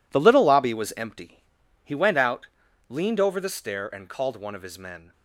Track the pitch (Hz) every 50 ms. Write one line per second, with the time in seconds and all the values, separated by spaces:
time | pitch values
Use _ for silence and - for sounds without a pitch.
0 | _ _ - 139 151 220 247 285 226 151 139 139 131 123 113 110 107 98 - -
1 | 113 110 101 - 87 85 _ _ _ _ _ _ _ _ _ _ _ - 143 139
2 | 185 214 185 143 127 120 127 - - _ _ _ _ _ _ _ _ _ 120 147
3 | 190 220 233 196 196 - 175 190 180 98 - - - 110 101 98 98 - - 98
4 | 98 92 - - 131 135 120 101 101 104 101 95 92 92 87 95 92 92 87 85
5 | 82 87 _ _